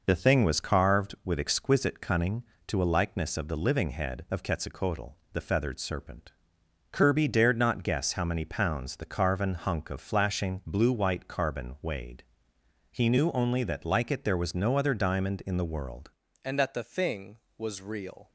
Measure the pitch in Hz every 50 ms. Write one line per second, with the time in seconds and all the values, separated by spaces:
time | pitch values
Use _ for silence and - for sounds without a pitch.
0 | _ - 92 - - 127 139 135 110 82 76 - - - 107 92 92 98 98 101
1 | 98 - - _ _ 92 85 71 71 - - - - - 135 131 - 92 - -
2 | - - 95 85 85 92 104 120 - _ _ _ _ - - 98 90 87 82 85
3 | 101 - _ 98 80 73 - 82 76 78 82 76 85 120 147 143 98 71 62 80
4 | 76 65 64 65 - _ - - - - 87 - - - - - 98 92 82 -
5 | 57 60 - _ _ _ - 85 - - 92 80 73 71 65 - - - 78 69
6 | - - 62 65 _ - _ _ _ _ _ _ _ _ _ _ _ _ - -
7 | - 143 139 151 156 135 104 113 113 123 120 113 120 120 - - 85 - 82 69
8 | - - - - 87 85 85 82 80 - - - 104 87 78 69 64 - - -
9 | - - - - 98 92 95 92 98 95 92 85 - 98 87 80 76 - - 78
10 | - - 110 104 101 104 - - 104 92 92 92 _ - 80 98 113 123 127 107
11 | 101 95 92 - - - - - 85 78 73 73 62 62 65 - - 82 76 65
12 | 60 60 60 - _ _ _ _ _ _ _ _ _ _ _ _ _ _ _ -
13 | 120 113 120 135 147 170 - 127 123 120 123 127 123 87 76 69 - 82 90 110
14 | 120 - 143 - _ 107 95 87 87 85 - 87 95 117 131 139 139 143 127 95
15 | 104 92 92 95 95 98 98 - - 95 92 90 87 80 78 76 67 64 60 62
16 | 69 - _ _ _ _ _ _ - 135 139 139 139 - - 120 113 _ - -
17 | 185 160 117 98 98 101 107 - _ _ _ - 110 110 101 95 95 101 110 107
18 | 95 90 - - 98 _